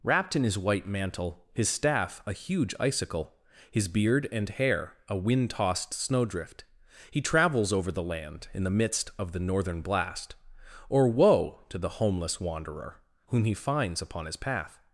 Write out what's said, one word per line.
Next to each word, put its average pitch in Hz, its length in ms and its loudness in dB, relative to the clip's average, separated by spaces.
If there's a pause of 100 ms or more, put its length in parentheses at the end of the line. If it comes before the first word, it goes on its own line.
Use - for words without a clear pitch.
Wrapped 175 320 2
in 143 80 4
his 104 140 2
white 98 300 0
mantle, 92 640 -4
his 110 160 0
staff 131 560 0
a 104 80 -6
huge 151 460 -2
icicle, - 560 -2 (340)
his 104 180 0
beard 107 440 2
and 104 180 -2
hair 104 480 -2 (100)
a 101 100 -2
wind 117 340 2
tossed 92 420 -2
snowdrift, 110 720 -2 (480)
he 147 100 -2
travels 139 520 4
over 92 180 0
the 85 120 -2
land 80 500 -8
in 98 100 -2
the 95 60 2
midst 110 480 0
of 90 140 -4
the 90 80 -4
northern 92 420 0
blast, 90 540 -2 (520)
or 135 200 6
woe 117 520 6 (100)
to - 80 -8
the 85 120 -2
homeless 92 500 0
wanderer 80 600 -8 (260)
whom 117 160 2
he 110 100 2
finds 123 480 -2
upon 82 240 -8
his 82 100 -10
path! 117 440 -6 (140)